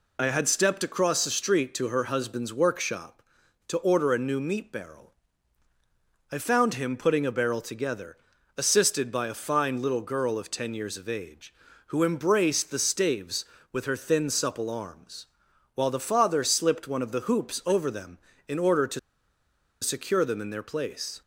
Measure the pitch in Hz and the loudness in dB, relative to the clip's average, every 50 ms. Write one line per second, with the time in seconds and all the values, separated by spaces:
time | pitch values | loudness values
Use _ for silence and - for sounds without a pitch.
0 | _ _ _ - 131 131 131 156 147 - - - 190 196 190 - 180 160 - - | _ _ _ -2 0 2 2 2 2 2 2 4 2 2 2 0 -6 -4 0 2
1 | 185 175 160 - - 143 - - - 196 202 165 135 127 - - 131 113 117 131 | 2 2 2 0 0 -2 -2 -4 0 2 2 2 2 -2 -2 -4 -2 0 0 0
2 | 120 117 135 135 123 117 110 120 120 113 110 123 165 180 - - - - 113 90 | 0 0 -2 -2 -2 -4 -6 -6 -6 -6 0 2 2 2 2 0 -4 -4 -4 -6
3 | 80 80 _ _ _ _ _ _ _ _ _ _ _ - - 170 - 185 180 175 | -8 -16 _ _ _ _ _ _ _ _ _ _ _ -6 -6 0 2 4 4 4
4 | 151 139 127 117 127 135 135 135 139 156 196 214 208 _ - 110 90 80 78 71 | 4 4 2 2 2 -2 -2 -2 -2 -2 -2 -4 -4 _ -12 -12 -12 -12 -18 -20
5 | 73 - _ _ _ _ _ _ _ _ _ _ _ _ _ _ _ _ _ _ | -20 -20 _ _ _ _ _ _ _ _ _ _ _ _ _ _ _ _ _ _
6 | _ _ _ _ _ _ 147 147 - - 240 247 247 233 156 131 139 127 127 120 | _ _ _ _ _ _ -8 -6 0 2 4 4 4 2 2 -2 -2 -2 -4 2
7 | - 165 156 151 143 131 113 123 120 120 120 113 - - 117 110 135 135 123 101 | 2 4 4 4 0 0 0 2 2 2 0 -2 -4 -8 -6 -4 -4 -4 -4 -6
8 | 92 82 - _ _ _ _ _ _ _ _ - - - - 208 190 - - 147 | -10 -16 -16 _ _ _ _ _ _ _ _ -2 0 4 4 6 4 4 2 0
9 | 127 120 110 123 117 113 107 - - - 147 147 143 139 131 123 123 139 131 120 | -4 -2 -2 -2 -2 -2 -6 -8 -4 0 2 2 2 2 0 0 0 0 0 0
10 | 104 - 131 135 131 120 110 107 101 - - - 120 117 113 110 107 101 95 95 | -2 -2 -2 0 0 0 0 -2 -4 -6 -6 -6 -6 -6 -4 -6 -6 -6 -8 -8
11 | 90 107 117 107 90 78 76 76 - - _ _ - - - - _ _ - 151 | -6 -6 -6 -6 -6 -10 -16 -20 -20 -20 _ _ -20 -20 -20 -20 _ _ 2 2
12 | 165 165 170 143 147 175 208 214 185 160 143 - - - 143 135 - - - - | 2 2 2 2 4 4 4 6 6 4 2 0 -2 -2 -4 -2 -2 0 0 2
13 | 190 170 131 104 92 87 92 - - - - - _ _ - 127 123 143 135 120 | 2 2 0 -2 -4 -6 -8 -8 -8 -10 -20 -20 _ _ -6 -4 -2 -2 -4 -4
14 | - - 160 156 156 143 - - - 131 - - 113 110 117 117 104 90 80 80 | 2 2 2 2 2 0 0 0 -2 -2 -2 -4 -4 -4 -4 -6 -8 -10 -12 -18
15 | - - - - - _ _ _ _ _ _ _ _ _ _ - 135 135 127 131 | -20 -18 -18 -18 -18 _ _ _ _ _ _ _ _ _ _ 0 0 0 0 -2
16 | - - 214 240 233 196 165 147 127 - - - 165 165 156 - - 135 135 131 | -2 2 4 4 4 4 4 2 2 2 0 4 4 2 2 2 -2 -4 -4 -4
17 | 127 110 117 127 - - 240 220 147 - - - - 175 196 190 156 139 110 104 | -2 -2 -2 -4 0 2 2 2 0 -2 -8 -6 0 2 2 2 2 -2 -4 -6
18 | 92 90 87 - _ _ _ _ _ - 143 160 175 180 180 151 139 131 - 131 | -10 -10 -18 -20 _ _ _ _ _ -6 -4 2 4 4 4 4 2 0 -2 -10
19 | _ _ _ _ _ _ _ _ _ _ _ _ _ _ _ _ - - 139 127 | _ _ _ _ _ _ _ _ _ _ _ _ _ _ _ _ -4 -4 -4 -6
20 | - - 196 190 165 127 110 104 104 104 107 107 104 - - 156 139 98 - - | -2 0 2 2 2 2 0 -4 -4 -6 -8 -8 -8 -6 -6 -4 -4 -4 -6 -8
21 | - - - - _ | -10 -10 -10 -14 _